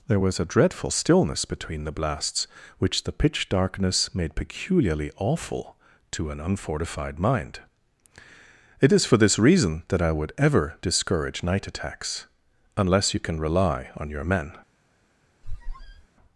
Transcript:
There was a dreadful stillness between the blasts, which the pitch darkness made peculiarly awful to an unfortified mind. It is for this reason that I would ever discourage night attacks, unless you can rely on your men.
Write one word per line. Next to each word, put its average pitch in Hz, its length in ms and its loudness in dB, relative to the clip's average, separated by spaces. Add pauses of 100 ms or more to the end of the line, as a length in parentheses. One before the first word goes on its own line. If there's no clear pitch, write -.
There 104 120 4
was 95 220 2
a 87 60 0
dreadful - 440 2
stillness 131 560 2
between 76 380 -8
the 78 80 -6
blasts, 76 560 -6 (300)
which - 260 0
the 90 80 -4
pitch - 380 0
darkness 92 640 0
made 85 220 -4
peculiarly 80 840 0
awful 101 580 -4 (360)
to 80 180 -4
an 73 100 -8
unfortified 78 800 -4
mind. 92 400 -2 (1200)
It 139 120 6
is 202 140 4
for 120 120 4
this 104 200 6
reason 104 520 4
that 90 120 0
I 82 100 2
would 78 260 -4
ever 117 440 2
discourage 80 600 -2
night 92 240 -2
attacks, - 580 -10 (520)
unless 95 360 2
you 104 60 -2
can 80 200 -4
rely 78 580 0
on 76 120 -8
your 73 140 -8
men. 82 340 -2 (1800)